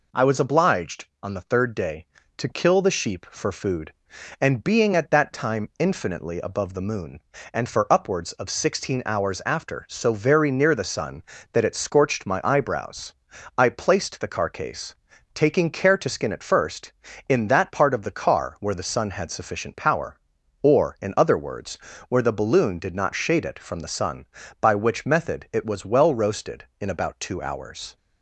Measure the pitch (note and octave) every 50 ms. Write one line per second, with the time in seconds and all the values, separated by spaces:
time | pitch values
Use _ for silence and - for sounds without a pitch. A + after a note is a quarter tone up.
0 | _ _ _ - C3 C3+ C3+ C#3 C#3 A#2+ C#3 D#3+ E3+ F3+ A#2 F2+ E2+ - - -
1 | - _ _ _ - G2 G2+ F#2 - _ B2 A#2+ B2+ B2 A2 A2+ G2 D#2+ D2+ E2+
2 | - _ _ _ _ _ _ - - - _ - - F3 F#3 G3 F3+ F#3+ F3 -
3 | - A#2 F#2+ F2 - - - - - G#2 - - - G2+ F2+ D#2+ D#2 - _ _
4 | _ _ - - - - - _ C#3 C#3 C#3 A2 - - G#3+ A#3 G#3+ G#3 F#3+ E3+
5 | C#3+ _ D3+ D3 C#3+ - - - - A2+ A2 A2 G#2 - _ - D#3+ F#3+ F#3 -
6 | - G#2 F2 - - E2 E2+ F2 - F#2 F#2+ G#2 G2+ F#2 F#2 F#2+ F#2 G#2 A2 G2+
7 | E2+ C2+ C2+ D2+ _ _ _ - - - - A2 A#2 - - A2 G#2 - E3 F#3
8 | - - G2 F2 E2+ - - - G2 - - - - D#3 - - - - C3+ B2+
9 | - - A2 G#2 G2+ G2 F#2 - - A#2+ D3 D#3+ - - - - - _ - -
10 | - A#2+ A2+ G#2 G#2 C3 D3 D#3 D#3 D3 C3 C3 C#3+ D#3+ D3+ A2 F#2 - - -
11 | D#2 C2 C2+ D2+ - - - - - _ - A#2+ G#2+ G2 - - - - - D3
12 | D3 D3 - - - G2+ F#2+ F#2 - A2+ C3+ C#3+ A#2+ G#2+ E2+ C#2 - - - -
13 | - - _ _ _ _ - - - - _ - B2+ A#2+ - - - - F3+ G3+
14 | - - - - - - - - E2+ D#2+ - - E2 A#1+ A#1+ - - - - _
15 | _ _ _ _ _ _ _ - D#3 D#3 - F#3+ E3+ D#3+ - - - F#3+ F#3+ G3
16 | - - - - - A2 F2 - - - F#3+ D3+ D#2+ D#2+ - - - - _ _
17 | _ - - - _ - C3+ B2 A2 G2+ B2+ D#3 F#3 - - - D3+ C#3 C3+ A2+
18 | G2 G#2+ - - - F3+ C3+ D#2+ C2 B1 - _ G2+ G#2 G2+ F2+ F#2+ - - A#2+
19 | A2 G2+ F#2 F#2+ F2 E2 - - - - F2+ - - - - - - D3+ C3+ D#2+
20 | C2+ - - _ _ _ _ _ _ _ _ _ - C#3+ D3 G#2+ E2 C#2+ - _
21 | - G2 - - D#3+ D#3+ B2 E2 C#2+ C#2 B1+ A#1 - - - _ - - - -
22 | - _ B2 B2+ A#2 A#2 A2 G2+ G#2+ A2 C#3 F#3+ E3+ G#2+ F2+ E2+ - F#2+ E2+ G2
23 | G2 - - - - - E3 D#3 F#2 C#2 - - - - F#2 E2+ - - - -
24 | A2 E2+ C2+ C2 C2+ _ _ - - - - _ - A2 G#2+ G2+ G#2+ A#2 A2 -
25 | - B2 D3+ E3 - - D#2+ D2 - _ - A2+ - G#2+ G#2 G2 - F#2+ A2 C3
26 | D3+ E3+ C#3 A2+ G#2+ G#2 G#2 - - - B1+ - - _ _ _ G#2 G2 F2 D#2+
27 | F2+ D2+ - _ - - G2 D#2+ C#2 C#2 C#2+ C2+ C2 - - - - - - _
28 | _ _ _ _